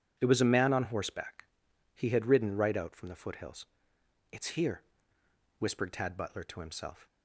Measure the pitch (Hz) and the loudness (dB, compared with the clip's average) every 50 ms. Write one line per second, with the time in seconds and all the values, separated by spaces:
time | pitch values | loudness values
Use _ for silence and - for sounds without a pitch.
0 | _ _ _ _ 131 123 131 120 131 120 123 123 131 135 135 131 123 104 117 104 | _ _ _ _ 4 4 6 6 6 6 6 6 6 4 2 0 0 -2 -4 -4
1 | 95 - _ 90 - - - - _ _ _ _ _ _ _ _ _ _ _ - | -4 -4 _ -10 -12 -12 -16 -20 _ _ _ _ _ _ _ _ _ _ _ -4
2 | - 113 117 120 110 117 135 127 110 101 98 101 107 107 104 98 85 85 - - | -2 0 0 0 4 6 4 4 4 0 0 0 0 2 0 -2 -4 -6 -10 -14
3 | - 90 87 - - 98 87 - 87 - - - - _ _ _ _ _ _ _ | -14 -14 -14 -10 -10 -10 -10 -10 -12 -14 -14 -16 -20 _ _ _ _ _ _ _
4 | _ _ _ _ _ _ - - - - - 156 170 139 92 - _ _ _ _ | _ _ _ _ _ _ -14 -10 -10 -6 -2 0 0 0 -2 -4 _ _ _ _
5 | _ _ _ _ _ _ _ _ _ _ _ _ 110 104 - - 98 92 - - | _ _ _ _ _ _ _ _ _ _ _ _ -4 -4 -2 -2 -6 -6 -4 -6
6 | 98 90 92 92 87 - - 101 85 - - - 82 80 - - - 73 71 - | -6 -6 -4 -6 -8 -8 -8 -10 -12 -10 -10 -12 -12 -10 -10 -10 -10 -12 -12 -14
7 | - _ _ _ | -20 _ _ _